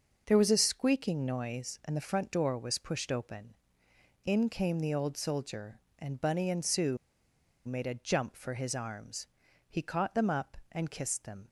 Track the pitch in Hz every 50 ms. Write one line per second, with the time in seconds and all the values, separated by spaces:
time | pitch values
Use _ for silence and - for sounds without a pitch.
0 | _ _ _ _ _ - 214 208 208 196 220 202 - - - _ - 262 277 262
1 | - 208 170 151 135 127 127 127 120 117 117 127 123 - - - - - 151 151
2 | - - - 196 190 - - 175 156 139 127 117 113 123 123 - - - 165 -
3 | - - 135 120 113 - 107 104 101 117 - _ _ _ _ _ _ _ _ _
4 | _ _ _ _ _ 190 196 214 233 226 - - 190 175 165 165 160 151 147 143
5 | 143 147 143 - - 160 147 143 131 - - 107 104 107 113 - _ _ _ _
6 | 156 139 139 131 - 156 156 180 185 180 180 175 160 - - - 170 143 127 123
7 | _ _ _ _ _ _ _ _ _ _ _ _ _ 123 127 127 123 127 123 120
8 | _ - 185 147 123 - - - - 131 127 117 131 123 131 127 117 113 107 104
9 | 110 113 110 - - _ _ _ _ _ _ _ _ _ - 170 - - - 165
10 | 190 - _ 214 214 202 156 135 - _ - - - _ - 170 165 156 - -
11 | 139 - - - - - 104 98 101 -